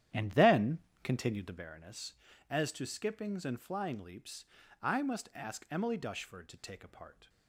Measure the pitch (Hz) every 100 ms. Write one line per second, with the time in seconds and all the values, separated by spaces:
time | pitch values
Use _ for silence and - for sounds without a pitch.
0 | _ 110 107 98 220 143 107 165 - _
1 | - 127 123 101 95 87 82 80 85 -
2 | - - - - _ 143 147 - 127 -
3 | 208 214 208 196 143 120 - 190 190 113
4 | 87 92 - - - - - - 123 233
5 | 285 226 - - 110 - - 156 233 226
6 | 123 95 - 92 87 - - 95 - -
7 | 80 - - _